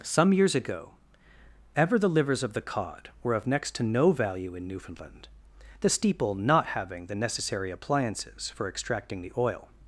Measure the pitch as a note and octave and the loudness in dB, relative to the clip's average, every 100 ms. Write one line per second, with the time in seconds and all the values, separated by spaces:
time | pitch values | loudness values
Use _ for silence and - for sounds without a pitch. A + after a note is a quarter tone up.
0 | - - F3+ F#3+ F#3+ C3+ - F2+ - - | 0 4 6 6 4 2 -2 -8 -10 -20
1 | _ _ - - - - - - E3+ A3+ | _ _ -20 -20 -20 -20 -4 0 2 4
2 | G3 D#3 C#3 C3 A#2+ A2+ - - F2 D#2 | 4 2 2 0 -2 -4 -4 -4 -6 -10
3 | - - B2 A2+ B2 C#3 - - A#2 A#2 | -18 -6 0 0 2 -2 -2 -4 0 4
4 | E3+ C#3+ G#2 F#2 F#2 F2+ F2+ F#2+ - E2 | 4 4 -2 -2 -8 -8 -8 -10 -10 -14
5 | D2+ - - - - - - - G3+ - | -16 -18 -20 -20 -20 -20 -20 -2 0 2
6 | G#3+ F#3 A2+ G2 A2 D#3+ - A#2 F#2 F2 | 2 2 0 2 4 4 2 -6 -6 -10
7 | F2+ G#2 A2+ - - G#2 F#2+ F2 - C#3+ | -8 -4 -2 -2 -4 -4 -4 -8 -2 0
8 | A#2+ F#2 - - - - G2 - - A2 | 0 -4 -10 -12 -12 -6 -6 -6 -4 -6
9 | - F#2+ F2+ - A#2+ F2 - - | -4 -10 -6 0 0 -2 -12 -20